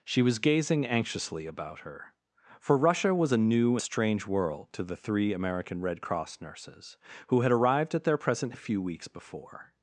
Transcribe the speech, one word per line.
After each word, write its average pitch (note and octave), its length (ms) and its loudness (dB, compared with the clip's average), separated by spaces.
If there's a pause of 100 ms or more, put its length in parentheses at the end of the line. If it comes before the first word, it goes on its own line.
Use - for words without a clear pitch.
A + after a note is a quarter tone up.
She - 180 0
was B2 180 4
gazing D3+ 460 2
anxiously A2 600 -2
about D#2 340 -10
her, - 340 -16 (460)
for - 180 4
Russia F3 380 4
was E3 160 2
a B2 60 6
new A#2 420 4
strange G#2+ 480 -2
world F#2+ 460 -2
to G2 100 -6
the F2+ 140 -6
three G#2 360 0
American F2+ 480 -4
Red F2 200 -4
Cross - 400 -6
nurses, - 560 -18 (320)
who B2 140 4
had B2 100 4
arrived C3 420 2
at D#3+ 100 -4
their D3+ 120 2
present B2 380 -2
a - 60 -18
few G2+ 260 -2
weeks F2 240 -8
before. - 680 -16 (100)